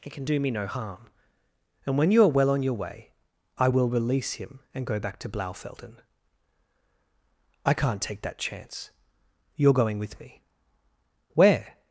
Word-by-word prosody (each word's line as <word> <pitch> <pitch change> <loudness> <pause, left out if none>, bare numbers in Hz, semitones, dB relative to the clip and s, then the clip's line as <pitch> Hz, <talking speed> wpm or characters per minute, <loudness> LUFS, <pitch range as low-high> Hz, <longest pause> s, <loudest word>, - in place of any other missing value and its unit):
"It 145 - -13
can 140 - -9
do 150 +2 0
me 140 -1 -1
no 105 -4 -4
harm, 105 -5 -9 0.7
and 135 0 -1
when 155 +5 +4
you 225 +2 +8
are 185 -9 +5
well 135 0 +4
on 140 0 +1
your 130 -1 -1
way, 105 - -10 0.4
I 130 - +3
will 130 -1 +3
release 125 +2 -1
him 135 +1 -11
and 130 -1 -5
go 105 -4 -3
back 100 -1 -7
to 120 - -8
Blaufelden." 95 -3 -9 1.7
"I - - +5
can't - - -2
take - - -5
that - - -8
chance. - - -8 0.6
You're 140 -1 +6
going 115 -5 +1
with 105 0 -8
me." - - -20 0.9
"Where?" - - +5
130 Hz, 165 wpm, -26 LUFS, 110-140 Hz, 1.7 s, you